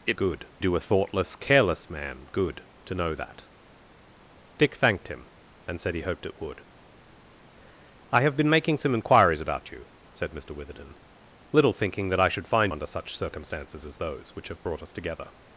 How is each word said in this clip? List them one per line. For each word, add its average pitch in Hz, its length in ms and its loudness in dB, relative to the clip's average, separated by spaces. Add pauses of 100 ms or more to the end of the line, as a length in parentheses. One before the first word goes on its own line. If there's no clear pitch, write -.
It 113 100 -2
good 87 320 -2 (100)
do 92 160 0
a 85 60 0
thoughtless, - 560 0
careless 113 520 2
man, 69 440 -10
good, 90 320 -4 (220)
to 95 80 -8
know 87 200 -2
that.' - 300 -12 (1120)
Dick 147 160 4
thanked 110 340 2
him, 64 180 -12 (420)
and 87 120 -6
said 85 140 -2
he 82 80 -4
hoped 87 240 -4
it - 140 -10
would. 73 220 -10 (1500)
'I 120 100 6
have 143 140 2
been 151 140 4
making 156 280 4
some 135 160 2
inquiries 104 460 6
about 73 300 -6
you,' - 180 -16 (220)
said - 240 -8
Mister 76 200 -12
Witherden, 71 400 -14 (580)
'little 143 220 6
thinking 98 340 -2
that 92 120 2
I 92 100 6
should 92 180 -6
find 107 260 2
under 76 160 -4
such - 320 -8
circumstances 78 680 -8
as 73 120 -14
those 78 360 -8
which - 140 -14
have 85 160 -12
brought 82 220 -6
us - 100 -16
together. 85 360 -8 (260)